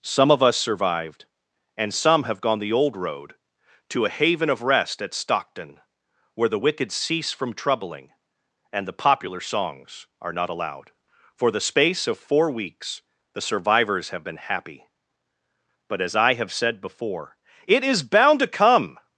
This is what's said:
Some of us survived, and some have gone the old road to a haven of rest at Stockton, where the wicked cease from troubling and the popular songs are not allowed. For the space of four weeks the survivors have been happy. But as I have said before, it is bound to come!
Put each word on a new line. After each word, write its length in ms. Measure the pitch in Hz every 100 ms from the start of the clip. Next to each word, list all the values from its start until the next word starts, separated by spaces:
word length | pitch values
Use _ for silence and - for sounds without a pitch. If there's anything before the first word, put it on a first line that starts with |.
Some 280 | - - 139
of 100 | 143
us 160 | 131 -
survived, 680 | - 98 95 85 82 - - _ _ _ _ -
and 160 | 107
some 300 | - 156 160
have 180 | 123 101
gone 180 | 117 107
the 140 | 104
old 240 | 117 143 101
road 360 | 90 71 73 - _ _ _ _ _
to 160 | 123
a 40 | 107
haven 400 | - 156 165 160
of 140 | 120
rest 380 | 120 131 - -
at 120 | 101
Stockton, 680 | - - 110 - - 76 71 _ _ _ _ _
where 160 | - 113
the 100 | 107
wicked 360 | 139 156 117
cease 400 | - - 165 143
from 200 | - 127
troubling 580 | 110 143 127 92 76 67 _ _ _ _ _ _
and 140 | 101 95
the 60 |
popular 480 | - 139 139 110 90
songs 680 | - 110 90 69 67 - - _
are 120 | 87
not 180 | 85 87
allowed. 400 | 85 82 69 - _ _ _ _
For 160 | _ 120
the 100 | 101
space 460 | - 143 160 180 -
of 120 | 104
four 320 | _ 147 160
weeks 500 | 117 92 _ - - _ _ _
the 80 | 104
survivors 680 | - 104 98 110 107 95 82
have 120 | 90
been 140 | 78 80
happy. 500 | - 95 - 71 _ _ _ _ _ _ _ _ _ _ _
But 120 | 98
as 140 | 90
I 200 | 107 117
have 180 | 120 104
said 280 | - 117 107
before, 560 | 98 _ 113 87 73 _ _ _ -
it 160 | 247
is 200 | 269 226
bound 360 | 127 202 277 302
to 80 | 269
come! 520 | - 208 240 90 - _